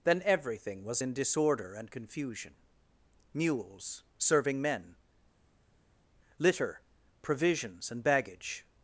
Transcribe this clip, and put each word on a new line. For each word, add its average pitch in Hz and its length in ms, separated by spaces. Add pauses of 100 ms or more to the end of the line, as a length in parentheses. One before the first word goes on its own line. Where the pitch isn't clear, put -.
Then 175 200
everything 123 600
was 117 180
in 127 140
disorder 135 600
and 110 180
confusion: 117 640 (800)
mules, 117 720 (140)
serving 139 440
men, 101 340 (1400)
litter, 151 460 (380)
provisions, 135 720
and 120 120
baggage. 127 640 (160)